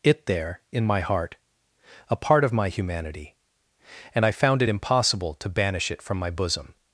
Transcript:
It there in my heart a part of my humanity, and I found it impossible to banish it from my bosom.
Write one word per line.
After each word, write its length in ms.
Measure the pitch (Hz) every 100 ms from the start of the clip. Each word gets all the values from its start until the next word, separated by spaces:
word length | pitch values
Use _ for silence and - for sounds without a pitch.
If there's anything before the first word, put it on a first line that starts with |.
It 220 | 147 151
there 360 | - 90 82 90 _
in 140 | 127
my 160 | 110 101
heart 340 | 85 95 85 - _ _ _ _ - - -
a 60 |
part 280 | - - 151
of 100 | 139
my 160 | 113 98
humanity, 680 | 98 92 85 80 76 73 _ _ _ _ _ - - -
and 100 | 120
I 60 | 110
found 300 | - 139 135
it 80 | 117
impossible 640 | 101 - 127 117 101 87 73
to 140 | 101
banish 420 | 87 98 92 -
it 100 | 87
from 160 | - 95
my 120 | 87
bosom. 440 | 85 90 80 71 _ _